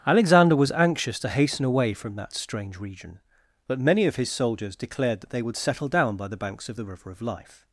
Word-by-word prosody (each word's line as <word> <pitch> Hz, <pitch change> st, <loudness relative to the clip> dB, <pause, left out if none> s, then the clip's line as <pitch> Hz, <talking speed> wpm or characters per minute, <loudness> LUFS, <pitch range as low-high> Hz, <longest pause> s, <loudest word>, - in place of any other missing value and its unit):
Alexander 175 Hz, -6 st, +7 dB
was 140 Hz, -2 st, +3 dB
anxious 165 Hz, -7 st, +1 dB
to -, -, -4 dB
hasten 140 Hz, 0 st, +1 dB
away 125 Hz, -4 st, +1 dB
from 100 Hz, +1 st, -11 dB
that 105 Hz, 0 st, -11 dB
strange 100 Hz, -4 st, -7 dB
region, 95 Hz, -3 st, -14 dB, 0.5 s
but 130 Hz, 0 st, -3 dB
many 175 Hz, +10 st, +4 dB
of -, -, -1 dB
his 125 Hz, -1 st, -2 dB
soldiers 110 Hz, -6 st, -3 dB
declared 115 Hz, -1 st, -3 dB
that -, -, -19 dB
they 125 Hz, -2 st, -4 dB
would 115 Hz, -1 st, -6 dB
settle 145 Hz, 0 st, -2 dB
down 140 Hz, -, +1 dB
by 100 Hz, 0 st, -8 dB
the 110 Hz, +2 st, -10 dB
banks 100 Hz, +4 st, -9 dB
of 120 Hz, -, -10 dB
the 115 Hz, -, -8 dB
River 95 Hz, -1 st, -15 dB
of 90 Hz, -, -19 dB
Life. 115 Hz, -1 st, -10 dB
120 Hz, 225 wpm, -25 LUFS, 100-140 Hz, 0.5 s, Alexander